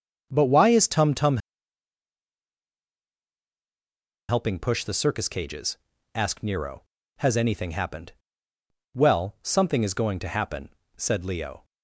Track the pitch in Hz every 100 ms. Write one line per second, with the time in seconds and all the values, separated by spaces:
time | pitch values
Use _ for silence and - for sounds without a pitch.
0 | _ _ _ 131 139 139 214 233 - -
1 | 151 139 147 127 _ _ _ _ _ _
2 | _ _ _ _ _ _ _ _ _ _
3 | _ _ _ _ _ _ _ _ _ _
4 | _ _ - 117 113 92 - 117 - 98
5 | 147 - - 95 73 76 - - _ _
6 | _ 117 104 - 107 92 69 67 _ _
7 | _ _ 143 117 117 104 87 80 90 80
8 | 85 _ _ _ _ _ _ _ _ 120
9 | 147 90 98 _ - - 190 131 104 92
10 | 110 92 90 104 98 71 71 _ _ -
11 | - 104 92 87 73 - _ _